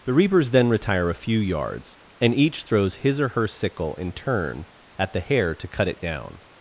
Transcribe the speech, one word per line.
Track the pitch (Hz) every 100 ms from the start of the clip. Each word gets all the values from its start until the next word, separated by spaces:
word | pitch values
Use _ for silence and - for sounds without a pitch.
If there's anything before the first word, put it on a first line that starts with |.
The | -
reapers | 131 196 190 131
then | 131 120
retire | 110 - 95 87
a |
few | 82 - 110
yards | 98 80 60 55 - - - -
and | 117
each | 123 156 -
throws | - 110 98
his | - 135 139
or | 135
her | 117 110
sickle | - 98 - 80
in | - 90
turn | - - 117 76 60 85 - - -
at | 95
the | 98
Hare | - 135 87
to | 78 -
cut | - 92
it | -
down. | 85 73 50 50 - -